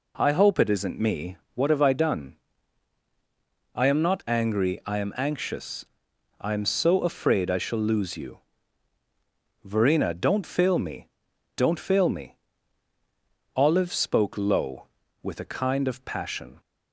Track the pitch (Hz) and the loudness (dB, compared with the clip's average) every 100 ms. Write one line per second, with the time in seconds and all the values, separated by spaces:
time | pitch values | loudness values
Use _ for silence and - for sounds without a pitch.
0 | _ - 139 147 202 170 104 101 98 78 | _ 0 0 4 4 4 2 2 0 -2
1 | 110 80 85 95 _ - 143 143 143 135 | -2 0 -6 -10 _ -4 0 4 4 2
2 | 160 95 67 - _ _ _ _ _ _ | 0 -2 -6 -16 _ _ _ _ _ _
3 | _ _ _ _ _ _ _ - 135 143 | _ _ _ _ _ _ _ 0 2 2
4 | 170 190 - 117 113 104 92 95 - 104 | 2 0 0 0 2 2 0 -2 -4 -2
5 | 101 - 139 151 - 71 - - - _ | -2 -2 -4 -4 -6 -8 -10 -14 -16 _
6 | _ _ _ _ 104 104 101 - 165 185 | _ _ _ _ -4 -2 -2 0 2 2
7 | 170 - 135 104 90 90 - 113 107 110 | 0 0 2 2 2 -2 -2 -2 0 0
8 | 95 85 65 - _ _ _ _ _ _ | -2 -6 -10 -14 _ _ _ _ _ _
9 | _ _ _ _ _ _ 98 107 120 156 | _ _ _ _ _ _ -4 2 4 4
10 | 98 85 127 208 - - 185 175 87 65 | 0 0 0 0 -2 0 2 2 -2 -8
11 | - _ _ _ _ - 127 170 - 196 | -16 _ _ _ _ 0 0 0 0 2
12 | 175 85 67 _ _ _ _ _ _ _ | 2 -2 -8 _ _ _ _ _ _ _
13 | _ _ _ _ _ - 147 175 180 - | _ _ _ _ _ 2 2 2 -2 -4
14 | - 117 104 - 101 95 69 65 - _ | 0 0 0 0 0 2 0 -8 -16 _
15 | _ _ 98 85 87 - 131 139 131 123 | _ _ -8 -8 -10 -4 -2 0 -2 -6
16 | - 95 87 - 62 - _ _ _ | -8 -8 -6 -10 -12 -20 _ _ _